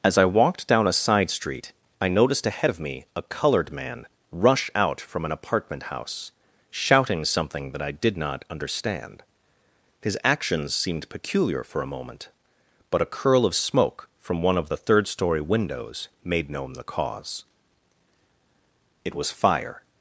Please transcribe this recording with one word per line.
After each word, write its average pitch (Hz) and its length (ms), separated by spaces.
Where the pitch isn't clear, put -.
As 98 140
I 98 80
walked 113 420
down 113 200
a 90 60
side 104 360
street, - 440
I 95 80
noticed 113 400
ahead 127 240
of 90 100
me 69 260
a 85 60
colored 117 500
man 123 340
rush 117 440
out 92 260
from 82 240
an 78 80
apartment - 520
house, - 460
shouting 127 540
something 76 460
that 71 120
I 71 80
did 95 260
not 73 320
understand. 76 760
His 104 220
actions 82 500
seemed 82 360
peculiar 104 560
for 147 180
a 135 100
moment, 123 360
but 90 100
a - 120
curl 131 320
of 87 120
smoke - 520
from 87 200
one 92 160
of 80 140
the 78 80
third 104 300
story 82 340
windows 76 680
made 82 280
known 67 240
the 62 80
cause. - 600
It - 120
was 71 160
fire. 73 500